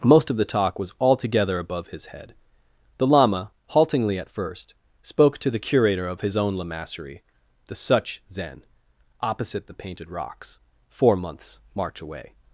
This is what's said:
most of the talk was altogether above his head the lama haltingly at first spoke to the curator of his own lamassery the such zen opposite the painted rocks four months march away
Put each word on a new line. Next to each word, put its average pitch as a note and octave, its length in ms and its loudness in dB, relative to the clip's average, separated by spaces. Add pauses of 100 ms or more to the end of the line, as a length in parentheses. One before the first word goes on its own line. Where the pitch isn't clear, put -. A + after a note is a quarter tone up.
most C#3+ 260 8
of A#2+ 80 -2
the G#2+ 80 0
talk G2 340 -2
was F#2+ 200 -8
altogether A2 600 2
above F2 300 -8
his - 180 -14
head - 260 -18 (640)
the C3 100 2
lama A2 440 4 (160)
haltingly B2+ 500 2
at - 140 -10
first - 460 -10 (280)
spoke C#3+ 360 2
to C#3 120 -2
the A2+ 80 -4
curator G2+ 500 2
of F#2 120 -8
his G2+ 160 -2
own G2+ 200 0
lamassery D#2+ 680 -10 (440)
the - 80 -12
such - 560 -2
zen E2 320 -10 (580)
opposite A2+ 460 -4
the - 80 -20
painted F2 360 -14
rocks - 480 -12 (320)
four A2+ 260 4
months F2 420 -10 (160)
march F2+ 260 -6
away D2+ 340 -14 (180)